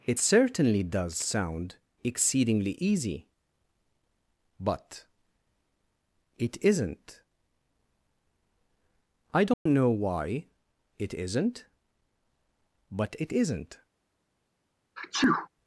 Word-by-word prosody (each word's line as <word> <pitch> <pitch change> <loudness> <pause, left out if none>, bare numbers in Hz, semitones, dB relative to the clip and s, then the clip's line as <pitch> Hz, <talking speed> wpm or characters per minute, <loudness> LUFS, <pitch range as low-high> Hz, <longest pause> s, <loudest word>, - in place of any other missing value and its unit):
It 120 - 0
certainly 170 - +5
does 85 -2 -4
sound 90 -4 -3 0.3
exceedingly 115 -5 +2
easy; 180 - -1 1.3
but - - -5 1.3
it 120 0 -4
isn't. 205 +1 0 2.1
I - - +6
don't 190 -9 +2
know 130 -3 +5
why 95 -8 -2 0.5
it - - -5
isn't 125 - -3 1.3
but 105 +2 -4
it 160 - -5
isn't. 245 - -2
115 Hz, 70 wpm, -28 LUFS, -, 2.1 s, I